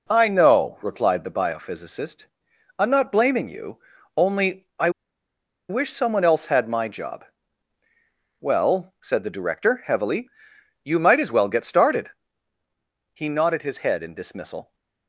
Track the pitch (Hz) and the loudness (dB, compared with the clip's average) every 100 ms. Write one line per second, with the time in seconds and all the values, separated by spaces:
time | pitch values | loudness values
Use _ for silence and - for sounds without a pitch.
0 | _ 226 220 190 156 104 71 - 101 - | _ 2 4 6 8 8 4 -4 -8 0
1 | 107 92 85 95 90 78 - 82 85 - | 0 2 -2 -2 -2 -4 -10 -12 -10 -10
2 | 156 - - _ _ _ _ - 214 277 | -10 -10 -20 _ _ _ _ -4 0 2
3 | 247 202 254 254 107 78 78 107 _ _ | 2 2 2 0 -4 -10 -12 -14 _ _
4 | _ - 185 196 190 185 _ - 170 - | _ 0 0 0 -2 -4 _ -4 -2 -2
5 | _ _ _ _ _ _ - 214 277 - | _ _ _ _ _ _ -8 -6 -6 -4
6 | 233 214 175 160 - 135 113 117 113 - | -2 2 2 2 2 0 0 -4 -4 -8
7 | 82 - - _ _ _ _ _ _ _ | -10 -12 -18 _ _ _ _ _ _ _
8 | _ _ _ _ 139 104 104 185 180 _ | _ _ _ _ -2 0 2 0 -4 _
9 | - 123 104 92 87 80 220 254 - 113 | -4 -2 -2 -6 -6 0 -2 -2 -2 -2
10 | 104 180 247 _ - _ _ _ 143 165 | 0 -4 -8 _ -20 _ _ _ -4 2
11 | 165 269 262 113 101 113 - 170 254 120 | 4 2 2 0 0 -2 -2 0 2 0
12 | 101 _ _ _ _ _ _ _ _ _ | -8 _ _ _ _ _ _ _ _ _
13 | _ _ 151 147 165 160 147 127 131 87 | _ _ -6 0 0 0 -4 -4 -2 -2
14 | 82 85 90 98 78 80 - _ _ _ | -4 -12 -12 -12 -10 -12 -14 _ _ _